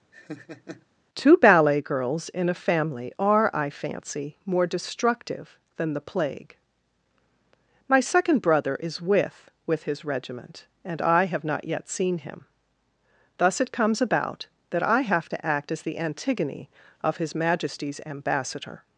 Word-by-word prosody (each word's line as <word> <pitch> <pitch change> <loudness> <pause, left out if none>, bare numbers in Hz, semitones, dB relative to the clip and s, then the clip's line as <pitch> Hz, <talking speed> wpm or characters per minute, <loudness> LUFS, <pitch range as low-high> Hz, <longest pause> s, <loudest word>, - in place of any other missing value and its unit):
Two 315 +6 +8
ballet 160 - +8
girls 140 +3 -3
in 180 0 -2
a 180 - +1
family 150 -8 -2
are, 210 +2 +4
I 150 -1 -2
fancy, 145 0 -8
more 180 -2 +2
destructive 235 +7 -3 0.2
than 160 -2 -3
the 145 - -4
plague. 145 - -5 1.3
My 270 0 +6
second 335 0 +3
brother 150 -6 +2
is 170 +1 -7
with 195 +3 0 0.2
with 160 -1 -2
his 150 +1 -6
regiment, 130 +2 -8 0.2
and 165 -4 -6
I 170 +3 +5
have 165 -4 -5
not 150 0 -3
yet 160 -2 -6
seen 180 -3 -1
him. - - -15 0.9
Thus 180 +5 +2
it 260 - -1
comes 220 -2 +1
about 255 - -1 0.2
that 175 -1 -1
I 230 +5 +4
have 170 - 0
to 160 - -8
act 145 -1 -1
as 160 -1 -4
the 160 0 -7
Antigone 165 - -4 0.3
of 155 0 0
His 165 -4 -4
Majesty's 160 -3 -2
ambassador. 140 -2 -5
165 Hz, 140 wpm, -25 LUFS, 150-190 Hz, 1.3 s, Two